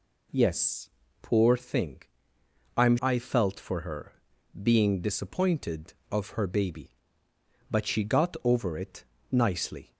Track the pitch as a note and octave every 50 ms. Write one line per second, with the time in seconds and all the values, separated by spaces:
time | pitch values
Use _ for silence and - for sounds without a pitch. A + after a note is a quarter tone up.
0 | _ _ _ _ _ _ - C3+ A#2 F#2 E2+ - - - - - - _ _ _
1 | _ _ _ _ - - A#2 A2 A2 A#2+ B2 B2 - - - C3 F#2 D2 C2 -
2 | - _ _ _ _ _ _ _ _ _ _ _ _ _ _ - B2 B2 A#2+ A#2+
3 | C3 C3 B2+ A#2+ - - - B2 G#2+ G2 - - - - F#2+ E2+ D#2 F2 D2+ D2
4 | - - _ _ _ _ _ _ _ _ _ G2+ G2+ A#2 A#2 A2+ G#2+ G2+ G2 F2+
5 | F2 G#2 - - G#2 - - - F#3 F#3+ E3+ D3 - - D#2+ D#2+ D#2+ - _ _
6 | _ _ - G#2+ G2 - - - G#2 F#2 F#2+ G#2 G2+ F#2 D#2 D#2+ C#2+ - _ _
7 | _ _ _ _ _ _ _ _ _ _ _ _ _ _ - A2 - - - A2
8 | G#2 A2 C3 C3+ E3 F3+ - - - A#2+ B2 A#2+ - F2+ D#2+ D#2+ F#2+ - - -
9 | _ _ _ _ _ _ C3 B2 A#2+ G#2 F2+ F2 - - - C#2+ - _ _